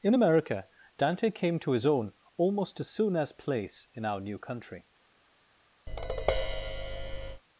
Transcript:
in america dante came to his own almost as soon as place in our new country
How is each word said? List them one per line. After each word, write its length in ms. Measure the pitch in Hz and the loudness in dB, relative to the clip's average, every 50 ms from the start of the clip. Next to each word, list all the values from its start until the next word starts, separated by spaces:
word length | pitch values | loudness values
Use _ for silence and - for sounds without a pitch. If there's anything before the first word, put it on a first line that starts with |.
| - | 4
in 120 | 196 240 | 4 6
america 520 | 262 226 170 160 165 147 - 113 98 - _ _ _ - - _ | 6 6 8 6 6 4 2 -4 -4 -4 _ _ _ -20 -20 _
dante 340 | - 139 151 180 180 - 220 | 0 2 2 2 2 0 0
came 300 | 185 - - 170 170 156 | 0 0 0 0 0 0
to 120 | - 156 | 0 2
his 140 | 127 117 107 | 2 4 4
own 280 | 147 151 131 110 98 - _ _ _ _ | 4 4 4 2 -2 -8 _ _ _ _
almost 420 | - 170 190 202 202 185 - - - | 0 2 2 2 0 -2 -4 -4 -6
as 80 | - | -4
soon 300 | - - - 220 208 180 | -4 0 2 2 2 2
as 160 | 165 147 - - | 0 0 -2 -4
place 540 | - - - 139 113 98 90 - - - _ _ | -8 -4 -2 -2 -2 -2 -4 -6 -8 -8 _ _
in 120 | 117 110 | -4 -4
our 160 | 107 104 98 | -2 -2 -4
new 160 | 98 104 104 | -4 -8 -8
country 480 | 95 - - 127 117 107 - - 87 - _ _ _ _ _ _ _ _ _ _ _ _ _ _ _ _ _ _ _ _ - - - - - 523 453 - - 523 - - - - - - - - - - - - - - - - - - - - - _ _ _ | -8 -8 -10 -10 -10 -10 -14 -16 -16 -18 _ _ _ _ _ _ _ _ _ _ _ _ _ _ _ _ _ _ _ _ -10 -8 -8 -6 -6 -6 -2 0 0 0 0 -2 -2 -4 -4 -6 -6 -6 -6 -6 -6 -6 -6 -6 -6 -6 -8 -8 -10 -12 -14 _ _ _